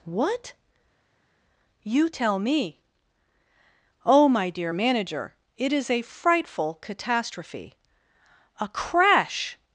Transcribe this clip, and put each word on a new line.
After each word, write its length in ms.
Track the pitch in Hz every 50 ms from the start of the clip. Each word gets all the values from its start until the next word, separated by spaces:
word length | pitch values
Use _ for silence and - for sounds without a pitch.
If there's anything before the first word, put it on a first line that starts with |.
| _
"What? 480 | 170 170 196 269 370 466 494 - - - _ _ _ _ _ _ _ _ _ _ _ _ _ _ _ _ _ _ _ _ _ _ _ _ _ _
you 260 | 208 226 277 320 330
tell 280 | - - 247 220 202 190
me" 400 | 196 240 302 311 226 160 147 _ _ _ _ _ _ _ _ _ _ _ _ _ _ _ _ _ _ _ _ _ _ _ _ _ _
"Oh! 240 | - 262 285 294 277
my 220 | 254 220 185 180
dear 220 | 170 180 170 165
manager, 640 | 170 180 220 254 254 226 196 - 160 139 107 - _ _ _ _ _ -
it 140 | 254 277
is 180 | 294 285 247 -
a 120 | 247 240
frightful 720 | 233 - - - - 349 339 339 330 - - - 156 156 165 _
catastrophe, 960 | - - 196 - - 226 240 233 226 - - - 165 - - 113 85 98 _ _ _ _ _ _ _ _ _ _ _ _ _ _ _ _ _ -
a 80 | 214 202
crash!" 920 | - - - - - 349 370 415 381 240 160 - - - - - - _ _ _